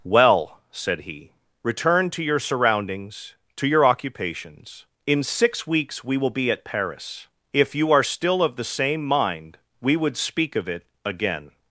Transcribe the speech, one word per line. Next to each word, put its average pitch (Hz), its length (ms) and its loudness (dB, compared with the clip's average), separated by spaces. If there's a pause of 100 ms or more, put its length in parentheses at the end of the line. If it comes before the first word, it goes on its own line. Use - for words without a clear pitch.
Well," 104 580 6 (100)
said 87 300 -4
he, 76 300 -16 (320)
return 175 480 0
to 165 120 -8
your 147 160 0
surroundings, 104 960 -2 (220)
to 139 100 -4
your 151 180 4
occupations. 92 1000 -2 (200)
In 143 180 0
six - 440 -2
weeks 156 360 -4
we 135 140 -2
will 135 140 0
be 127 180 -2
at 107 160 -4
Paris; - 600 -8 (260)
if 139 220 2
you 156 160 0
are 139 120 6
still 180 380 -2
of 143 140 0
the 123 80 -6
same 143 420 -4
mind, 95 540 -2 (200)
we 135 160 0
would 156 220 -2
speak - 380 -6
of 95 120 -2
it 87 180 -8 (200)
again." 87 460 -4 (180)